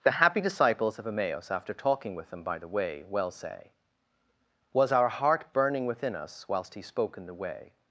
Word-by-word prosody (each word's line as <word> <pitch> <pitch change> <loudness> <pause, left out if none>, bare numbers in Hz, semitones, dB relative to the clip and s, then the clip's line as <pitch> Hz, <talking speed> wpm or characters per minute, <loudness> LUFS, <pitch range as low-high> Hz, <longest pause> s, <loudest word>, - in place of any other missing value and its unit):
The - - +7
happy 175 +5 +6
disciples 145 - +3
of 115 - -11
Emmaus, 105 -2 -3
after - - -3
talking 135 -8 0
with 80 +1 -12
Him 85 -2 -11
by 90 -1 -3
the 85 - -13
way, 75 -3 -3
well 100 -2 -1
say:" 90 - -12 1.0
Was 135 0 +5
our 125 -2 +6
heart 150 +6 +2
burning 135 -1 +2
within 120 -1 -3
us, - - -11
whilst - - -3
He - - -12
spoke - - -3
in 90 - -13
the 90 - -12
way 85 - -9
115 Hz, 195 wpm, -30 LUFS, 90-135 Hz, 1.0 s, The